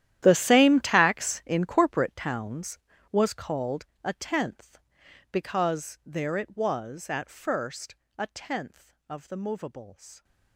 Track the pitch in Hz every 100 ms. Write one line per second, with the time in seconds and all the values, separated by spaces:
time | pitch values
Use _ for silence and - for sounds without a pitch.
0 | _ _ 190 180 - 240 277 285 - 190
1 | 170 - - - - 170 180 - 330 -
2 | 127 - 151 120 107 135 180 - _ _
3 | _ 202 214 - - 147 123 147 - _
4 | - - - 320 180 - - _ _ _
5 | _ - _ 185 - 196 170 160 - -
6 | - 156 147 180 208 202 214 135 110 143
7 | - 143 - - - 202 123 - - -
8 | _ - 214 - - 254 143 _ _ _
9 | _ 151 - 190 208 214 147 131 104 95
10 | - - _ _ _